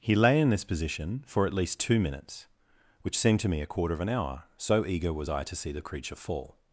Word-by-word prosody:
He 110 -2 +4
lay 120 +7 +7
in 150 -3 +6
this 100 -5 +2
position 80 - -4
for 100 -6 +2
at 95 - -3
least 90 -2 -1
two 115 -1 +4
minutes, 70 -9 -5 0.6
which - - -2
seemed 110 -2 +5
to 110 - 0
me 85 -5 0
a 75 - -6
quarter 85 -2 -2
of 80 - -5
an - - -2
hour, 65 0 -3
so 110 0 +3
eager 85 -3 -2
was 75 0 -6
I 70 -3 -2
to - - -8
see - - -5
the - - -7
creature - - -8
fall. - - -8
90 Hz, 250 wpm, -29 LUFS, 80-110 Hz, 0.6 s, lay